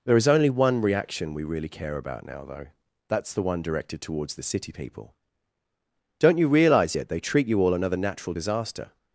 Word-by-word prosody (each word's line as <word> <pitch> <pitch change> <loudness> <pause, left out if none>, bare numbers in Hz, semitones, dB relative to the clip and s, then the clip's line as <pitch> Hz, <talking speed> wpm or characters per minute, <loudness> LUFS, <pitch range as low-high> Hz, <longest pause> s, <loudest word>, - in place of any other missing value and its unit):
There 120 -1 +5
is 115 - +3
only 145 0 +6
one 130 -2 +2
reaction 100 -6 -2
we 75 0 -7
really 80 0 -6
care 75 -1 -8
about 70 - -10
now, - - -13
though. 70 +1 -14 0.4
That's - - -3
the 105 - -2
one 90 -2 -3
directed 80 -1 -6
towards 75 -2 -6
the - - -14
city - - -4
people. - - -14 1.0
Don't 165 +2 +6
you 170 -2 +4
realize 155 +2 +5
yet - - -4
they 80 - -5
treat 145 +4 +1
you 110 -3 +1
all 90 -1 +3
another 90 +1 -1
natural 95 -2 -5
disaster! 105 +6 -5
100 Hz, 195 wpm, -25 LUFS, 80-130 Hz, 1.0 s, only